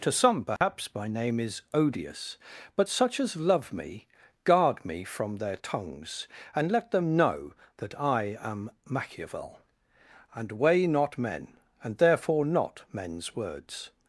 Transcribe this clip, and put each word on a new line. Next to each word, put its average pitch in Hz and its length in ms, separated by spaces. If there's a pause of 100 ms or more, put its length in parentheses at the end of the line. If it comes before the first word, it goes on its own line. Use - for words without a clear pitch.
To 143 100
some 214 340
perhaps - 500
my 104 120
name 117 320
is 113 220 (140)
odious; 117 640 (380)
But 196 140
such 247 320
as 254 160
love 160 380
me, 90 340 (380)
guard 175 400
me 87 180
from 104 320
their 98 220
tongues, 80 720 (260)
And 156 160
let 226 220
them 170 240
know 76 380 (240)
that - 220
I 113 400
am 107 300 (140)
Machiavel, - 760 (760)
And 113 160
weigh 165 340
not 147 320
men, 98 400 (240)
and 110 160
therefore 160 480
not 156 460
men's 85 460
words. 82 540 (180)